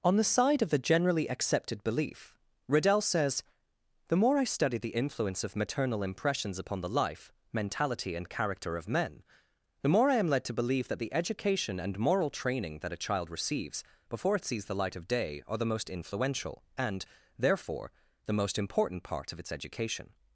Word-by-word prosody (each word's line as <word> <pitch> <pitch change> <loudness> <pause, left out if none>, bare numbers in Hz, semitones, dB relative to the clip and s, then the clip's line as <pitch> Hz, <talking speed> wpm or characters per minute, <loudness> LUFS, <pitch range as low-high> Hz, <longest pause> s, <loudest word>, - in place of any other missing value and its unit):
On 180 +1 +6
the 220 - +6
side 255 +5 +5
of 175 - -3
the 150 - +5
generally 165 +3 +4
accepted - - 0
belief, - - -3 0.3
Riddell 190 +10 +6
says: 155 -10 +2 0.6
"The 165 - +3
more 255 +8 +6
I 270 - +3
study 130 - +1
the 115 0 -6
influence 115 -6 -1
of 105 -2 -6
maternal 110 +2 0
impressions 100 +1 -1
upon 95 0 -5
the 90 - -4
life, - - -1 0.2
mentality 110 -2 -1
and 85 +1 -6
character 85 - -2
of 85 - -10
men, - - -1 0.6
the 140 +3 +5
more 240 +8 +7
I 275 - +5
am 210 -7 +3
led 135 -4 +3
to 120 - -5
believe 125 +1 +1
that - - -3
the 115 -2 -5
education 175 - 0
and 95 +2 -4
moral 155 - +3
training 120 - -3
that 90 +2 -5
a 85 - -6
child 95 -5 -1
receives 85 - -3 0.3
before 195 +3 +1
it 200 - -3
sees 110 -5 -3
the 105 - -4
light 95 -2 -1
of 90 -2 -11
day 75 -12 -1
are 110 - -3
the 115 -1 +1
most 110 -1 -1
influential, 115 - -3
and, 105 -8 -2 0.3
therefore, - - 0 0.3
the 105 - -1
most 100 -2 +1
important 90 -3 0
part - - -6
of - - -13
its - - -10
education." 115 -1 -5
120 Hz, 190 wpm, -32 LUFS, 100-165 Hz, 0.6 s, more